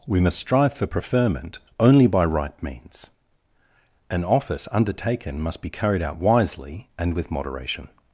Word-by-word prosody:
We 95 Hz, -5 st, +1 dB
must 90 Hz, -1 st, +3 dB
strive 130 Hz, +9 st, +3 dB
for -, -, -3 dB
preferment 120 Hz, -, -2 dB, 0.2 s
only 130 Hz, +2 st, +8 dB
by 95 Hz, -6 st, +3 dB
right 75 Hz, -2 st, -3 dB
means. 65 Hz, -3 st, -12 dB, 1.0 s
An 90 Hz, -1 st, -2 dB
office -, -, 0 dB
undertaken 105 Hz, -, -2 dB
must 80 Hz, +1 st, -5 dB
be -, -, -8 dB
carried 100 Hz, -5 st, -1 dB
out 85 Hz, -, -6 dB
wisely 95 Hz, -, 0 dB
and 85 Hz, 0 st, -2 dB
with 85 Hz, -1 st, -5 dB
moderation. 70 Hz, -4 st, -6 dB
90 Hz, 150 wpm, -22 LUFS, 80-115 Hz, 1.0 s, only